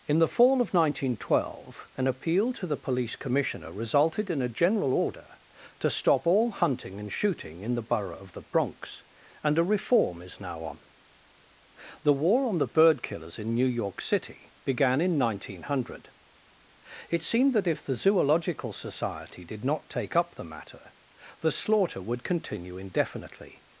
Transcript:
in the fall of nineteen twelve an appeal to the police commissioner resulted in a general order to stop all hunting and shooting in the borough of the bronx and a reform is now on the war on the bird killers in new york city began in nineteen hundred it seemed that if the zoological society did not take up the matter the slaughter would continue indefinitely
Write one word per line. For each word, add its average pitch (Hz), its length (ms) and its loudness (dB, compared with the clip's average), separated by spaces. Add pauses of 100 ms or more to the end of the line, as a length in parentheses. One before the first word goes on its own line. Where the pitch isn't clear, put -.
in 147 100 4
the 165 100 6
fall 254 340 4
of 214 120 0
nineteen 143 420 2
twelve - 800 -2
an 131 120 2
appeal 175 460 0
to - 120 -6
the 151 180 -4
police 123 320 -2
commissioner 120 560 -2
resulted 147 600 0
in 147 100 0
a 123 80 0
general 165 460 2
order 147 420 -4 (400)
to 147 140 0
stop 139 340 2
all 208 240 4
hunting 120 500 -2
and 107 120 -6
shooting 90 500 -4
in 120 140 0
the 117 80 -2
borough 104 340 -2
of 98 140 -14
the 107 100 -10
bronx - 600 -4 (400)
and 147 160 2
a 170 40 2
reform 170 600 2
is 92 160 -14
now 87 240 -6
on 80 160 -8 (1200)
the 147 120 6
war 190 340 2
on 196 100 0
the 135 160 0
bird 156 300 6
killers 85 340 -8
in 113 160 -2
new 123 140 4
york 117 340 -2
city - 500 -4 (140)
began 131 360 2
in 175 180 2
nineteen 104 440 -2
hundred - 460 -4 (1000)
it 170 100 0
seemed 254 320 2
that 196 140 2
if 156 180 -2
the 135 100 0
zoological 165 800 2
society 90 720 -6
did 107 180 -8
not 143 240 -2
take 107 280 -4
up 170 180 2
the 101 100 -8
matter - 520 -14 (460)
the 160 100 0
slaughter 208 500 0
would 117 220 -4
continue 92 520 -4
indefinitely 92 840 -6 (200)